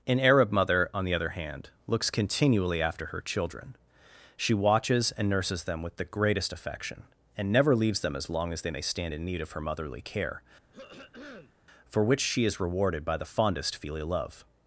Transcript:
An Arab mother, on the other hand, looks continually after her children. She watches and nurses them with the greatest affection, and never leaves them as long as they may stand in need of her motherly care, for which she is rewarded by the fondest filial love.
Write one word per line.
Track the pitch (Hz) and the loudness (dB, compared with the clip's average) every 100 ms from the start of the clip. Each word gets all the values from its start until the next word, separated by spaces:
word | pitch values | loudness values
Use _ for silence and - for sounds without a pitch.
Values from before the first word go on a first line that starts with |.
| - | 0
An | 127 | 4
Arab | 131 139 110 | 6 6 6
mother, | 98 90 90 87 | 4 4 4 2
on | 101 | 0
the | 92 | 0
other | 87 82 | 0 -2
hand, | 87 76 69 - _ | -4 -8 -10 -14 _
looks | - 113 - | -4 -2 0
continually | - 101 - 147 107 90 85 | 0 -2 2 4 4 2 2
after | 80 - 78 | 0 -2 -8
her | - | -8
children. | - 104 82 - - - _ _ - - - | -4 -4 -4 -6 -14 -20 _ _ -20 -20 -20
She | - - | -6 0
watches | 107 101 110 - 123 117 | 4 6 4 4 2 2
and | - 104 | 0 2
nurses | 98 - 90 | 2 0 -4
them | - 82 | -4 -4
with | 82 - | -6 -6
the | 87 | -8
greatest | 104 104 98 - | 2 2 2 -2
affection, | - - - - - - _ _ - | -6 -10 -8 -10 -12 -18 _ _ -4
and | 98 | 2
never | 117 147 | 4 6
leaves | 120 110 98 | 4 4 2
them | 82 | -2
as | 69 73 | -4 -4
long | 82 85 | -2 -2
as | 82 | -4
they | 87 | -4
may | 71 | -4
stand | - - 85 | -6 -4 -4
in | 76 | -4
need | 87 87 | -4 -4
of | 78 | -6
her | 80 | -6
motherly | 78 78 76 62 | -4 -4 -6 -10
care, | - 107 85 - _ - _ - - - - - 285 220 147 _ _ - _ | -8 -6 -6 -8 _ -20 _ -20 -20 -20 -20 -18 -18 -18 -20 _ _ -20 _
for | 107 | 0
which | 107 135 | 2 2
she | - - | 0 0
is | 110 - | 0 0
rewarded | 90 90 98 80 80 | -4 0 0 0 -4
by | 80 | -4
the | |
fondest | 76 - 107 78 69 - | -4 0 0 0 -6 -8
filial | 73 78 76 | -8 -8 -4
love. | 87 - - - _ | -4 -6 -14 -20 _